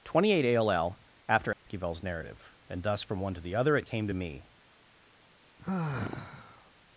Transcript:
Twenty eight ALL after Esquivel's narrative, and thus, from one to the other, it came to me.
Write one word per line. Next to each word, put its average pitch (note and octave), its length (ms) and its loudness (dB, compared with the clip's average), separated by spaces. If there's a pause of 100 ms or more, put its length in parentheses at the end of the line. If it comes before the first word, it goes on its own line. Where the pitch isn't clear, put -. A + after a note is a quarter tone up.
Twenty G3+ 280 4
eight C3 240 4
ALL G2 420 2 (320)
after A2 220 4
Esquivel's F2 540 -6
narrative, E2 500 -8 (160)
and F#2 140 -6
thus, F2+ 200 0
from G2+ 160 -4
one F#2+ 160 -2
to E2 60 -10
the F2 140 -6
other, C#3 220 4
it A2+ 100 -2
came G#2+ 220 -2
to G2+ 80 -2
me. E2+ 340 -6 (2500)